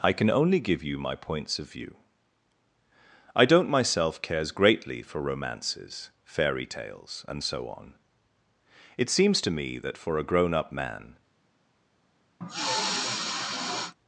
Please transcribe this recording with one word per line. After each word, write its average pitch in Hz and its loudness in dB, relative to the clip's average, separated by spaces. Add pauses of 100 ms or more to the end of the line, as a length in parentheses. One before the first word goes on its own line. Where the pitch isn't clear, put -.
I 95 4
can 110 4
only 170 4
give 90 2
you 71 -4
my 67 -4
points - -6
of 76 -12
view. - -14 (1400)
I 123 8
don't 165 6
myself 113 2
cares 80 -2
greatly 95 4
for 76 -8
romances 64 -8 (160)
fairy 67 0
tales 50 -14
and 71 -8
so 62 -6
on. - -14 (1000)
It - 0
seems 196 4
to - 0
me 69 -4
that - -6
for 80 -2
a 78 0
grown 87 4
up 78 -2
man.... 60 -8 (3000)